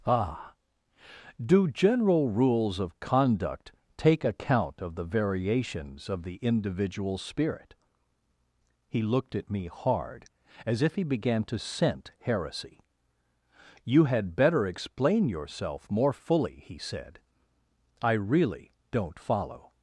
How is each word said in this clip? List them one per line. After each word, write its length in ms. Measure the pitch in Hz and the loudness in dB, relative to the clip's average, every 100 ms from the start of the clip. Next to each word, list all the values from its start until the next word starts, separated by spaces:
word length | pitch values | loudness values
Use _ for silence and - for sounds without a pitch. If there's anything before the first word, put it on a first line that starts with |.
"Ah! 500 | - 120 92 82 - _ _ _ _ _ - - - - | 2 0 0 -8 -16 _ _ _ _ _ -20 -20 -20 -12
Do 240 | 117 190 185 | 4 4 4
general 640 | - 190 247 208 170 135 | 2 2 4 4 4 2
rules 500 | 101 131 117 110 90 | 4 4 4 0 -2
of 200 | 90 _ | -6 _
conduct 720 | - 131 135 101 80 67 - _ _ - | 0 4 4 2 0 -6 -14 _ _ 0
take 260 | 156 160 | 2 4
account 580 | 123 98 - 123 78 - | 0 -4 0 0 0 -6
of 140 | 90 | -10
the 80 | 82 | -8
variations 1040 | 85 110 101 95 92 123 120 85 71 69 - | -2 -2 0 -2 0 -2 -2 -8 -10 -12 -8
of 140 | 95 | -6
the 120 | 90 90 | -8 -4
individual 800 | 120 117 101 90 98 107 98 95 | 0 0 0 -2 -2 -2 -4 -4
spirit?" 580 | - - 151 - - _ _ _ _ _ _ _ _ _ _ _ _ | -6 -4 -4 -4 -14 _ _ _ _ _ _ _ _ _ _ _ _
He 140 | 123 | -4
looked 320 | 107 127 - | 0 0 -2
at 140 | 104 - | -8 -4
me 180 | 101 85 | -6 -6
hard, 580 | - 131 104 60 62 - _ _ - | -4 -2 -2 -4 -14 -20 _ _ -10
as 160 | - 113 | -4 0
if 140 | 156 | 0
he 80 | - | 0
began 400 | 165 123 123 113 | -2 -2 0 0
to 140 | 110 110 | 0 -6
scent 520 | - - 156 71 - _ | -8 -2 0 -2 -14 _
heresy. 580 | - 107 76 - - - _ _ _ _ _ _ _ _ - - | -4 -2 -4 -10 -14 -20 _ _ _ _ _ _ _ _ -20 -16
"You 200 | - 139 | 4 4
had 300 | 147 123 95 | 6 2 -2
better 300 | 85 147 165 | 2 4 4
explain 640 | 98 85 - - 139 220 165 | -2 -4 -14 0 2 4 2
yourself 600 | 82 73 - 90 73 - | -2 -8 -6 -6 -6 -4
more 240 | 101 139 | 0 2
fully," 480 | - - 165 95 - | 0 0 0 0 -6
he 120 | - 78 | -18 -14
said. 420 | - 78 62 - _ _ _ _ _ _ _ _ | -10 -10 -10 -18 _ _ _ _ _ _ _ _
"I 120 | 117 | 0
really 600 | 110 101 151 147 67 - _ _ | 0 2 2 2 -2 -14 _ _
don't 280 | 120 85 - | -4 -4 -8
follow." 560 | - 104 71 - - _ | -2 -2 -2 -10 -20 _